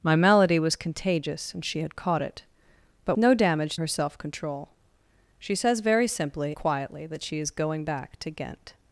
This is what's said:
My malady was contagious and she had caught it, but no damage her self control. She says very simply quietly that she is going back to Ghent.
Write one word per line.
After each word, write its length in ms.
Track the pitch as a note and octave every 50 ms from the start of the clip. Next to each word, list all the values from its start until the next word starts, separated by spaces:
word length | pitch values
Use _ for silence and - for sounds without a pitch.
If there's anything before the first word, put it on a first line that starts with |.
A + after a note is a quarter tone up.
| -
My 120 | E3 D#3+
malady 420 | D#3+ F3 G3 G#3 G#3 F#3+ E3+ E3+
was 180 | E3 D#3 D#3+ -
contagious 760 | - - E3 D#3 - - F#3+ F3+ D#3+ C#3+ D#3 D3 D#3 - - -
and 100 | F3 D#3
she 160 | - - D#3
had 160 | D#3+ - -
caught 280 | - - F#3 E3+ D3+ C#3
it, 200 | - _ - _ _ _ _ _ _ _ _ _ _ _ _ _
but 120 | - -
no 180 | G#3+ A3+ B3 C4
damage 440 | A3+ G#3+ F3 D#3+ D3+ D3+ D3+ -
her 100 | - E3
self 320 | D#3 - - D3+ D3 - -
control. 500 | - D3+ - - - D3+ C#3+ C#3 D3+ _ _ _ _ _ _ _ _ _ _ _ _ _ _ _
She 160 | - - G3+
says 260 | - - A#3+ A#3+ A3
very 260 | G#3 A3 A3 A3+ B3
simply 480 | A3+ - - D#3+ C#3+ - D#3+ D3 D3 D3+
quietly 520 | - - E3 D3 C#3 C#3 - - D3 D#3
that 160 | D#3+ D#3 - -
she 160 | - D#3+ D3+
is 100 | D3+ D3
going 340 | _ - D#3 D#3 D#3 D#3 D#3
back 360 | D#3 D3+ C3+ C3+ - - _
to 100 | - D#3+
Ghent. 440 | D#3 - C#3+ B2+ - _ _ - - _ _ _